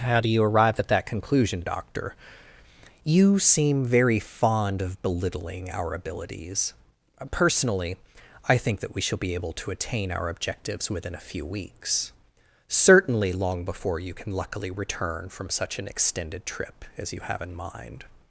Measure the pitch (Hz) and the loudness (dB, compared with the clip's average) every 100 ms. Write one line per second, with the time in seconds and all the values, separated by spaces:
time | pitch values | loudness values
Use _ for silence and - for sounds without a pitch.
0 | 123 117 113 113 107 110 113 107 - 98 | 2 2 4 4 6 6 4 4 2 0
1 | - 113 - 139 107 92 87 87 - - | 2 -6 2 2 2 0 -4 -6 -8 -10
2 | - - - - - - - - - _ | -10 -12 -20 -20 -20 -20 -20 -20 -20 _
3 | 151 170 196 196 - - 147 139 123 120 | 2 6 6 6 4 4 4 2 4 6
4 | 127 107 - - 113 110 101 98 92 95 | 6 4 0 0 2 4 0 -2 -4 -2
5 | 95 87 90 87 85 92 90 95 85 82 | -2 0 -2 -4 -8 -10 -8 -6 -4 -4
6 | - 85 85 - 82 101 - - _ _ | -6 -8 -10 -10 -6 -4 -4 -8 _ _
7 | _ _ 139 - 175 - 127 98 85 92 | _ _ -8 0 2 2 0 0 -2 -8
8 | - - - - - 127 - 104 - 101 | -14 -20 -20 -6 2 2 2 -2 -4 -4
9 | - - 92 87 87 - - 92 - 113 | -2 -2 -2 -4 -6 -8 -8 -8 -4 -4
10 | 95 87 87 82 - - - 101 - 95 | -2 -4 -4 -4 -6 -6 -8 -6 -4 -4
11 | 98 90 - 90 73 101 - - - - | -6 -10 -10 -8 -6 -8 -10 -12 -4 -4
12 | - - _ _ _ _ _ - - 190 | -4 -14 _ _ _ _ _ 4 8 8
13 | - 117 95 92 92 90 92 - 101 82 | 8 0 0 0 -2 -2 -4 -4 -4 -4
14 | 90 - - 92 90 104 98 95 98 - | -6 -10 -6 -6 -6 -8 -8 -6 -6 -4
15 | 90 82 90 - 95 - 98 - 98 - | -4 -4 -10 -10 -6 -4 -4 -6 -8 -2
16 | - - 80 92 - - - - - - | -2 -2 -8 -8 -10 -8 -10 -10 -16 -10
17 | - 95 - 104 87 87 87 - 60 131 | -10 -10 -8 -8 -8 -10 -10 -12 -14 -16
18 | - - _ | -18 -20 _